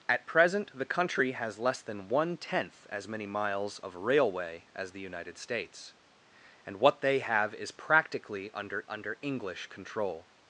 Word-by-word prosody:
At - - +4
present 180 +5 +5
the 135 0 -4
country 175 -7 +2
has 115 -4 -5
less 130 +2 +1
than 100 -4 -9
one 165 - +2
tenth 175 +1 -3
as 100 -2 -6
many 110 -1 -6
miles 100 0 -2
of - - -11
railway 85 -3 +2
as 95 -1 -7
the 100 - -11
United 90 -3 -10
States - - -6 0.7
and 100 - -10
what 140 +5 +7
they 135 0 +4
have 105 -4 +2
is - - -7
practically 110 -10 +2
under 100 -1 -5
under 105 0 -6
English 135 -6 -5
control. - - -6
110 Hz, 160 wpm, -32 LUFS, 100-135 Hz, 0.7 s, what